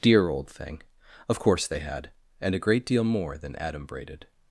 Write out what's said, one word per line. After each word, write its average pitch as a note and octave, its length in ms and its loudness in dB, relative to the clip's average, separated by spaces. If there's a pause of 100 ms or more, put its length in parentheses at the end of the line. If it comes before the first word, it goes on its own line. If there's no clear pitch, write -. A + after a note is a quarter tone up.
Dear G#2+ 280 6
old C#2 200 -6
thing: - 320 -14 (480)
of - 100 0
course F#2 280 4
they D2 120 -6
had D2 300 -10 (320)
and F#2+ 140 -2
a F#2 40 -2
great A2 260 2
deal A#2+ 180 0
more F#2+ 340 -2
than D2 180 -12
adumbrated. C#2+ 680 -10 (260)